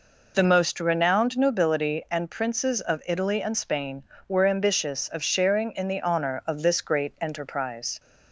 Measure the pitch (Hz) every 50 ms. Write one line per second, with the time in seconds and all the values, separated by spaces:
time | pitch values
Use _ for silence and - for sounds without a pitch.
0 | _ _ _ _ _ _ _ 190 185 180 180 175 170 - - - 170 170 165 165
1 | 170 175 185 208 233 247 247 247 269 277 240 202 170 160 156 151 156 151 151 160
2 | - _ 175 170 170 165 - - 226 233 226 - - 262 247 220 - - 160 156
3 | - - 170 175 190 196 208 214 - - 220 - - - 151 143 139 139 135 139
4 | - _ - - - _ 190 185 190 196 196 196 190 202 196 - - 147 139 -
5 | - - - 160 - - - 190 185 190 202 214 220 226 - - 185 190 190 -
6 | - 175 170 160 151 135 131 127 _ - 151 151 151 175 170 - - - 156 143
7 | 143 143 _ _ 165 156 147 156 143 - - 143 135 127 117 117 120 - - -
8 | _ _ _ _ _ _